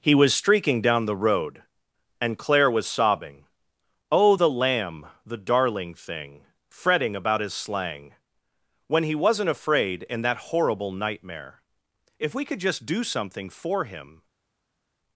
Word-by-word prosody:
He 150 -1 +6
was 140 -3 +7
streaking 180 - +3
down 120 -1 +3
the 105 -1 -2
road, 105 +1 -1 0.6
and 120 -1 -1
Claire 145 +2 +4
was 110 -5 -1
sobbing, 70 +1 0 0.7
"Oh, 205 0 +7
the 175 -4 +4
lamb, 120 - -1 0.2
the 120 +2 -8
darling 105 -5 0
thing! 75 -4 -12 0.2
Fretting 180 - +1
about 110 +3 0
his 105 - -5
slang, 85 -9 -6 0.7
when 160 +3 +2
he 155 0 -2
wasn't 205 +3 +2
afraid 95 - 0
in 115 -2 -6
that 120 -1 0
horrible 105 - -2
nightmare. 95 -7 -8 0.6
If 155 - -4
we 280 +2 -4
could - - -6
just 190 0 -2
do 240 - -2
something 95 - -5
for 190 - -4
him!" 80 - -16
115 Hz, 145 wpm, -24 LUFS, 95-155 Hz, 0.7 s, was